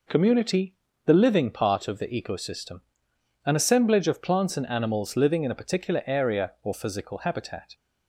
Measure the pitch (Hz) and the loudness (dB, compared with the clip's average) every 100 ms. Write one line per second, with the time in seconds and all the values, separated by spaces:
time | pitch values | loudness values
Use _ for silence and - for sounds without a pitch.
0 | _ 147 202 247 220 190 190 _ _ _ | _ 2 4 2 2 -2 -2 _ _ _
1 | - 165 233 202 117 - 107 98 - 98 | 4 6 6 4 0 0 0 0 -2 -6
2 | - 120 - 95 - - - 92 _ _ | -6 -6 -6 -8 -8 -10 -12 -16 _ _
3 | _ _ _ _ - 151 - 247 226 208 | _ _ _ _ -2 0 4 4 6 4
4 | 165 139 - 185 190 - 131 117 113 107 | 2 -2 0 0 0 -4 -4 -2 -2 -2
5 | 101 123 143 165 139 110 - 185 - 160 | -2 2 2 2 -2 -6 -4 -4 -2 -4
6 | - 135 127 101 95 _ 104 95 110 98 | -2 -2 0 0 -4 _ -8 -6 -6 -8
7 | - 101 175 147 - - - - _ _ | -10 -6 -6 -6 -10 -14 -14 -20 _ _